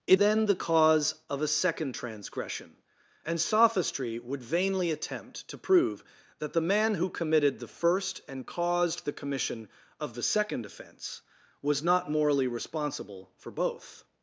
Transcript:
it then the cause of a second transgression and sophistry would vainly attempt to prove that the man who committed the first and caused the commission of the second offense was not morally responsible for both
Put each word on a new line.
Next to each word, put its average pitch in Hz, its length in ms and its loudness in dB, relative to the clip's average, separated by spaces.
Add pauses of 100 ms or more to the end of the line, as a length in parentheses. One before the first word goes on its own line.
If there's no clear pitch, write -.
it 185 120 8
then 214 280 4
the 190 100 4
cause 156 600 4 (140)
of 139 120 -2
a 151 60 2
second 151 480 -2
transgression 104 800 -8 (480)
and 165 160 -4
sophistry 180 760 2
would 127 240 -6
vainly 180 480 0
attempt - 580 -8
to 143 100 -12
prove 123 440 4 (380)
that 151 120 -6
the 170 80 2
man 208 340 2
who 175 140 0
committed 151 500 2
the 117 100 -10
first 180 600 0
and 135 180 -8
caused 175 580 0
the 147 80 -2
commission 135 560 -6 (320)
of 127 140 -6
the 120 80 -6
second 156 440 -2
offense - 560 -14 (400)
was 143 200 0
not 175 280 2
morally 147 360 2
responsible 117 880 -6
for - 140 -12
both 113 540 -6 (180)